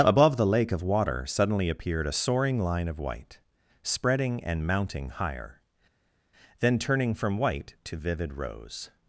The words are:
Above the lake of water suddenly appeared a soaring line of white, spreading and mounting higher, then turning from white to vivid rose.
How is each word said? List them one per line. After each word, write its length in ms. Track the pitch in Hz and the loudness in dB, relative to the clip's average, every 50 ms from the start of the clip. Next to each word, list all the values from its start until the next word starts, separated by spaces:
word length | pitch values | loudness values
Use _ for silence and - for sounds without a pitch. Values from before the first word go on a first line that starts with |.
| 143 | 4
Above 320 | 110 101 135 147 156 139 | 6 6 8 6 6 6
the 120 | 117 110 | 4 2
lake 240 | 98 104 120 113 - | 4 4 4 2 2
of 100 | 95 82 | -2 -2
water 460 | 85 92 101 107 104 82 64 64 67 | 0 0 0 2 0 0 -2 -4 -6
suddenly 420 | 71 - - 101 101 107 98 92 85 | -4 0 0 2 2 2 0 0 0
appeared 380 | 80 - - 90 82 80 76 | -2 -2 -4 -4 -2 0 -2
a 40 | 73 | -2
soaring 480 | 71 - - - 123 127 135 135 131 117 | -2 -2 0 0 0 0 0 0 0 0
line 280 | 95 85 87 87 85 | 0 0 0 0 -2
of 100 | 85 78 | -2 -4
white, 400 | 78 73 65 57 58 - _ - - _ _ _ _ _ _ _ _ _ | -4 -6 -6 -6 -8 -12 _ -20 -20 _ _ _ _ _ _ _ _ _
spreading 600 | - - - - 123 131 135 135 127 120 120 - | -6 -6 0 0 0 2 2 0 -2 -2 -4 -2
and 220 | 85 85 80 80 | -2 -2 0 0
mounting 440 | 82 92 98 98 92 - 71 69 65 | 0 0 0 0 -2 -4 -6 -8 -8
higher, 520 | - - 98 80 69 62 55 - - _ _ _ _ _ _ _ _ _ _ _ _ _ _ _ _ _ - _ _ _ | -6 -4 -4 -4 -4 -8 -12 -14 -16 _ _ _ _ _ _ _ _ _ _ _ _ _ _ _ _ _ -20 _ _ _
then 180 | - 123 123 113 | 4 4 4 4
turning 360 | - - 135 135 127 117 107 | 2 0 2 2 2 0 0
from 220 | - - 104 98 | 0 0 -2 0
white 380 | 104 135 123 78 71 - - - _ | 0 0 0 0 -2 -8 -12 -20 _
to 140 | _ - - | _ -10 -10
vivid 400 | 80 76 87 85 78 85 76 67 | -4 -2 -2 -2 -2 -2 -6 -4
rose. 560 | 69 69 60 53 55 57 57 - - - - _ _ _ | -6 -6 -6 -8 -10 -14 -14 -14 -14 -14 -16 _ _ _